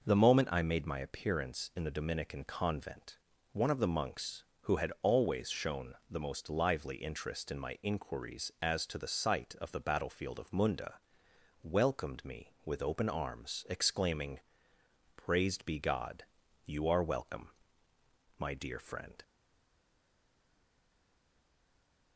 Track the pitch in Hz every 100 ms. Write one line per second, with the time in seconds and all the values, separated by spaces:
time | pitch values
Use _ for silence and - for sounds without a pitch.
0 | - 101 113 131 131 87 82 82 71 69
1 | 67 - 110 85 65 - - - 78 73
2 | 78 80 76 71 - - 87 76 - -
3 | - - _ _ _ 101 131 139 101 80
4 | 69 - - - _ _ - 92 85 -
5 | 98 123 104 65 62 - 80 69 64 -
6 | _ 82 73 71 - 78 85 80 69 65
7 | 76 78 - - - 71 64 - 104 104
8 | - 67 60 58 - _ 82 82 - -
9 | 78 - 110 87 - - 87 80 78 76
10 | 69 - 67 62 - 90 107 92 50 -
11 | _ _ _ _ _ _ 82 90 131 131
12 | 73 64 67 58 58 _ - 71 71 78
13 | 113 80 67 58 - - - 92 - -
14 | 90 78 71 67 _ _ _ _ _ _
15 | _ - - 87 95 92 - 76 76 67
16 | 60 - - _ _ _ - 76 78 90
17 | 80 64 - 60 - _ _ _ _ _
18 | _ _ _ _ 71 69 71 60 - -
19 | - - - _ _ _ _ _ _ _
20 | _ _ _ _ _ _ _ _ _ _
21 | _ _ _ _ _ _ _ _ _ _
22 | _